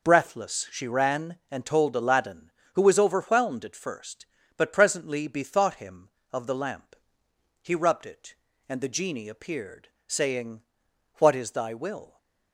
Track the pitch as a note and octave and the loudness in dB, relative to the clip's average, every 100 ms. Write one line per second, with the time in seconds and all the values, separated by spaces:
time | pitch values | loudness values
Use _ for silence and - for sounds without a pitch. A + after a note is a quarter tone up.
0 | - E3+ - A#2+ G2+ - - - B2 B2+ | 8 6 6 -14 -10 -8 -8 -8 -4 0
1 | C#3 D3 E3 E3+ _ C3+ - D#3 D3+ B2 | 0 0 -8 -14 _ -10 -2 0 2 0
2 | A#2+ C3 A2+ F2+ - _ _ - G3 F#3 | 2 2 0 -16 -20 _ _ 4 6 6
3 | G#3 F#3 - A3+ A#3 A#2+ G#2+ - C3+ G2+ | 4 2 2 0 0 -6 -12 -12 -12 -12
4 | - - - _ _ - D#3 - G3+ F3+ | -16 -20 -20 _ _ -4 -2 4 4 2
5 | D#3 D3 D3+ C#3+ C3 G3 G3 - G2 F#2 | -6 -6 -6 -8 -2 0 0 -2 -16 -18
6 | F#2 _ _ B2+ B2 C3 C#3 F2+ _ - | -20 _ _ -8 -4 -6 -6 -10 _ -20
7 | _ _ _ _ _ _ - E3+ E3+ D#3 | _ _ _ _ _ _ -6 0 2 0
8 | G#2 - - _ _ _ - C3 C3+ A#2+ | -6 -20 -20 _ _ _ -10 -8 -6 -4
9 | F#3+ C3 G#2 A2 - D3+ F#2+ D#2+ _ _ | -6 -6 -10 -14 -8 -8 -8 -16 _ _
10 | _ - C#3+ B2+ A#2 A2+ _ _ _ _ | _ -2 -2 -2 -8 -14 _ _ _ _
11 | _ _ D#3 C3 A2+ C3+ A2+ A#2 E3+ F#3 | _ _ 4 4 -4 -6 -6 -8 -8 -10
12 | - _ _ _ _ | -14 _ _ _ _